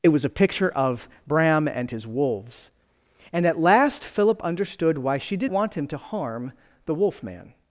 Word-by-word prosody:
It 170 - +8
was 150 -2 +3
a - - 0
picture 190 -1 +2
of 130 - -2 0.2
Bram 155 0 +4
and 125 -3 -5
his 115 -2 -9
wolves, 120 -2 -4 0.6
and 170 +1 +1
at 165 -1 +2
last 265 - +5
Philip 215 +1 +1
understood 170 -3 -1
why 135 +1 -1
she 195 +8 -5
did 265 +7 -2
want 210 -1 -1
him 145 -3 -3
to 150 - -7
harm 130 - -7 0.3
the 160 - -1
wolf 200 +1 -1
man. 90 -1 -14
160 Hz, 185 wpm, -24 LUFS, 135-195 Hz, 0.6 s, It